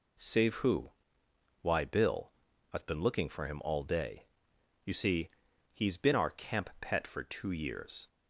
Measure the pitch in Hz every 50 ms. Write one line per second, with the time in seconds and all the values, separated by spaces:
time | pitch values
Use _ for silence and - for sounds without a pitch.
0 | _ _ _ _ - - - 113 113 113 - - - 131 101 67 - - _ _
1 | _ _ _ _ _ _ _ _ _ _ _ _ - 85 82 80 73 69 - 104
2 | 113 87 - 50 - - _ _ _ _ _ _ _ _ - 82 - - 80 76
3 | 87 123 - - 82 - - - 76 71 76 73 - 76 78 73 71 71 85 85
4 | 73 55 52 - - _ _ _ _ _ _ _ _ _ _ _ _ 98 95 -
5 | - 101 90 82 80 - _ _ _ _ _ _ _ _ _ - 107 101 87 -
6 | - 135 147 117 87 73 - - - - 117 107 95 - - - - - 107 85
7 | - - - - 67 _ - - - 98 90 80 76 65 55 50 50 - - -
8 | - _ _ _ _